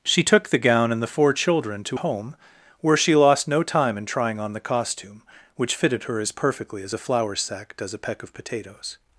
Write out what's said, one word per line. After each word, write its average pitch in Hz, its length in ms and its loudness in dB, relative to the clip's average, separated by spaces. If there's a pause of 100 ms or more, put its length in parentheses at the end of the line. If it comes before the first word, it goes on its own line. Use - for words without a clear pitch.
She - 200 2
took 208 260 4
the - 80 2
gown 117 340 4
and 113 100 -2
the 113 60 -4
four 147 260 2
children 117 520 -2
to 131 140 -6
home, 127 420 -6 (460)
where 156 160 4
she 160 180 4
lost 143 320 6
no 151 160 2
time 127 340 0
in 104 80 -8
trying 113 340 -2
on 107 140 -6
the 107 60 -8
costume, 113 640 -6 (340)
which 123 200 -2
fitted 123 280 0
her 113 160 -4
as 107 120 -4
perfectly 113 500 -4
as 95 120 -8
a 110 60 -6
flour 113 380 -2
sack - 400 -10
does 101 180 -8
a 104 40 -12
peck - 240 -8
of - 120 -18
potatoes. 104 640 -12 (220)